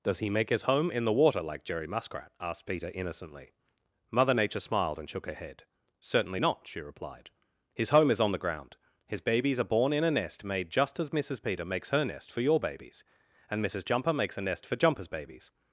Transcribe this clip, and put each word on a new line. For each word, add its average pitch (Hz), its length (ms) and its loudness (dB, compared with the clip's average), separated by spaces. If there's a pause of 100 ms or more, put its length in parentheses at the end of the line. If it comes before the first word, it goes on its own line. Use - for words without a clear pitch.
"Does 98 160 0
he 107 100 -2
make 107 200 0
his 113 140 2
home 143 260 2
in 117 160 -2
the 110 80 4
water 120 300 4
like 76 200 -8
Jerry 82 220 -4
Muskrat?" 82 540 -8
asked 87 260 -6
Peter 87 300 -4
innocently. 80 560 -8 (580)
Mother 127 240 4
Nature 107 260 2
smiled 87 380 0
and 76 100 -8
shook - 200 -8
her 78 80 -6
head. 71 280 -14 (360)
"Certainly 92 400 0
not," 147 300 0
she - 140 -10
replied. 71 500 -12 (440)
"His 113 140 -2
home 151 200 8
is 113 120 2
on 107 100 6
the 92 80 0
ground. 78 380 -6 (300)
His 101 140 -4
babies 123 380 2
are 117 60 0
born 117 260 2
in 151 140 2
a 165 60 4
nest 104 340 -2
made 95 260 -2
just 135 300 0
as 147 120 -4
Missus 143 280 -2
Peter 87 240 -2
makes 92 240 -4
her 143 160 2
nest 76 260 -6
for 120 100 -2
your 143 200 4
babies, 69 420 -8 (480)
and 107 100 0
Missus 101 220 0
Jumper 131 300 0
makes 113 240 -2
a 104 40 -4
nest 95 240 -2
for 123 120 -2
Jumper's 127 320 2
babies. 78 420 -10 (220)